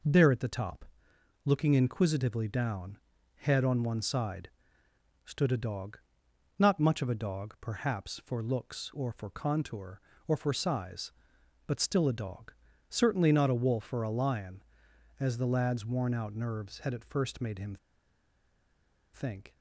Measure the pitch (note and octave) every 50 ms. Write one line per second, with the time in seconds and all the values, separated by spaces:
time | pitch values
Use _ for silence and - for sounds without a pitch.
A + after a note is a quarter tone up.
0 | - D3 C#3+ F3+ E3+ C#3+ B2+ - - A#2+ - - A2+ F2+ - - - - _ -
1 | _ _ _ _ _ _ _ _ _ C#3 C#3 - - D3 C#3+ C3+ B2+ B2+ - -
2 | F#3 E3 D#3 C#3 B2+ B2 G#2 A#2 A2 G#2+ - B2+ A#2+ A#2 G#2 F#2+ F2+ G2 G#2 -
3 | _ _ _ _ _ _ _ _ - D3+ C#3 C3+ B2+ B2+ B2+ A#2+ A#2 A#2 A2+ A2
4 | G#2 - - C3 A#2 G#2 F2+ F#2 - - _ _ _ _ _ _ _ _ _ _
5 | _ _ _ _ _ - - - D3 B2 B2+ A#2+ A#2 A2+ G#2 G2 G2 G#2 - -
6 | _ _ _ _ _ _ _ _ _ _ _ - G3+ G3+ F#3+ - D3+ D#3 D#3 -
7 | C#3 B2 A#2+ G#2 A2+ G2+ F#2+ G2 G2+ G#2 - _ - A#2 G#2+ - - D3 A#2+ G2
8 | - - - - - - C3 A#2 A2 A#2 C3 B2 - _ - - - - - D3
9 | C3+ A#2+ - - - G2+ _ - - D3 D3 D#3 D3 - - G#2 F#2+ F#2 F#2 -
10 | _ _ _ _ _ - D#3 - - D3 C3+ - - F#3 D3 A2 F2+ F2+ F#2 -
11 | - - _ _ _ _ _ _ _ _ _ _ _ - C#3+ - - - - F#3
12 | E3 C#3 B2 G#2+ G#2+ F#2+ F2+ - - - - _ _ _ _ _ _ _ - -
13 | A#3+ A#3 G3+ F#3 E3+ D#3 D3+ D3 C#3+ C3 B2+ A#2+ B2 B2+ A#2+ A2 - - - A#2+
14 | A2+ A2 A2 A#2+ C3 C#3 B2+ G#2+ G2 F#2 F#2 G2 _ _ _ _ _ _ _ _
15 | _ _ _ _ C#3 C3 A#2 A#2 C3 B2 B2+ B2+ B2 B2 B2 A#2 G2+ A2+ B2 B2+
16 | B2 B2 B2 A#2 A2+ G#2+ G#2 A2 A#2 A#2 A2+ A2 G#2 G2 - - - C#3 B2 A2+
17 | - - - C#3+ C3+ - - - B2 A2+ G#2 F#2+ G2 G#2 G2 - _ _ _ _
18 | _ _ _ _ _ _ _ _ _ _ _ _ _ _ _ _ _ _ _ _
19 | _ _ _ - - B2+ G2+ F#2+ - - _ _